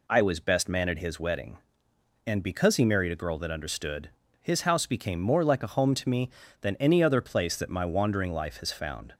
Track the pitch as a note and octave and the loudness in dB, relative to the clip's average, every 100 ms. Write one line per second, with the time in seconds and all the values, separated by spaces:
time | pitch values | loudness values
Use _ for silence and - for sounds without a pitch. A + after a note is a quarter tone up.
0 | _ A#2 G2+ E2 - F2+ - F2+ F2 D#2+ | _ 4 4 0 2 2 2 0 0 -2
1 | E2+ D#2 E2 D#2 A1 - _ _ _ _ | -4 -4 -4 -4 -6 -16 _ _ _ _
2 | _ _ - G#2 F#2+ - G3+ G#3+ A2+ G2+ | _ _ -2 -2 -2 2 2 4 4 4
3 | F2 E2 F2 D#2+ E2 D#2+ D#2 - D#2 D2 | 0 -2 -4 -4 -4 -6 -6 -6 -6 -8
4 | D2+ _ _ _ - E3+ F3 E3+ - A#2+ | -10 _ _ _ -4 -2 0 0 -2 -4
5 | G2+ E2+ G2 D#3+ D3+ C3 A2 - C3+ C3+ | -4 -2 0 2 2 0 0 0 2 2
6 | - B2 B2+ - - _ G2+ G2 C#3+ F3 | 0 -2 -2 -8 -20 _ -4 2 4 6
7 | D#3+ C3 - A2 F2 - - F2+ F2 F2+ | 4 2 0 -2 0 -4 -4 -2 -2 0
8 | G#2 G2 F#2 D#2+ D2+ - - - D#2 A#1+ | 0 0 -2 -4 -6 -8 -10 -8 -8 -8
9 | G#1 | -14